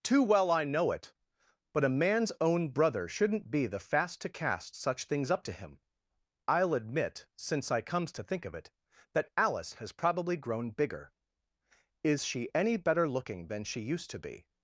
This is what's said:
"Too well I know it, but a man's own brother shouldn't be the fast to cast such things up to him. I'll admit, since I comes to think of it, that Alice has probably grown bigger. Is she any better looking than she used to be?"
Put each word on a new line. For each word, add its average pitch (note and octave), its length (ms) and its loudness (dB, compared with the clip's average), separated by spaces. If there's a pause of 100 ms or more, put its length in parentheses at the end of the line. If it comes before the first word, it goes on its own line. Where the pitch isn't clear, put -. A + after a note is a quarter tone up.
"Too C4+ 200 6
well G3 260 6
I E3 140 4
know D3 280 2
it, - 220 -6 (600)
but D3 100 4
a C3+ 60 4
man's F#3+ 420 2 (100)
own E3 300 4
brother B2 360 2
shouldn't G#3 440 0
be C#3 160 2
the G2 120 -4
fast E3 420 -2
to F3 80 -6
cast - 460 -4
such - 280 -4
things C#3+ 260 -2
up F3+ 160 0
to - 80 -8
him. E2 300 -14 (680)
I'll E3+ 260 2
admit, A2+ 640 -2
since - 340 -4
I A#2+ 120 2
comes F3 320 -4
to A2 100 -10
think F#3 220 -6
of D#2+ 80 -10
it, - 180 -14 (400)
that - 240 0
Alice D3 380 0
has - 180 -12
probably F3 460 0
grown A#2+ 340 -4
bigger. G2+ 400 -4 (880)
Is D3 220 2
she A#2+ 300 -4
any G#3+ 240 2
better E3 320 2
looking A#2 380 -6
than G#2+ 180 -6
she - 160 -8
used D3+ 300 -6
to F#2+ 80 -10
be?" C#2+ 280 -14 (160)